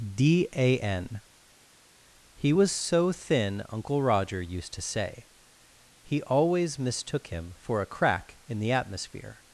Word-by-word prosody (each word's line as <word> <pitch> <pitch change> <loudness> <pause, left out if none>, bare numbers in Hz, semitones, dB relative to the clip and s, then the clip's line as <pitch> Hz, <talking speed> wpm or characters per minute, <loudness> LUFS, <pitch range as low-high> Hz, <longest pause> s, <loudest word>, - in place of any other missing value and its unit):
D 140 - +4
A 130 -1 +4
N: 100 -1 -5 1.2
"He 145 +1 +2
was 195 +3 +6
so 175 +1 +2
thin 110 - -1
Uncle 135 +6 -2
Roger 95 -6 +1
used 90 0 -9
to - - -11
say - - -4 0.8
he 145 +1 -2
always 165 +3 +2
mistook 125 +2 -3
him 85 +2 -10
for - - -2
a - - -4
crack - - 0
in 115 -3 -6
the 110 +3 -1
atmosphere. 110 -8 -4
125 Hz, 140 wpm, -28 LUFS, 100-150 Hz, 1.2 s, was